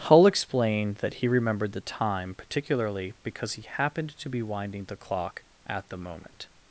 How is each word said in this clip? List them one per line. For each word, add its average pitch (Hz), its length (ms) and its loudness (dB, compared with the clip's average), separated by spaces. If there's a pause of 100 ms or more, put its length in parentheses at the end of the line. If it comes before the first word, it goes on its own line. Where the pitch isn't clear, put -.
Hull 165 200 10
explained 107 720 2
that - 180 -2
he - 120 0
remembered 110 460 2
the - 80 -6
time 95 540 -4
particularly 107 760 -4 (100)
because - 300 -8
he 107 120 -14 (120)
happened 147 400 -4
to - 120 -12
be 123 120 -4
winding 101 440 -6
the 101 100 -10
clock - 480 -6 (240)
at 98 220 -8
the 92 80 -10
moment. 87 500 -14 (240)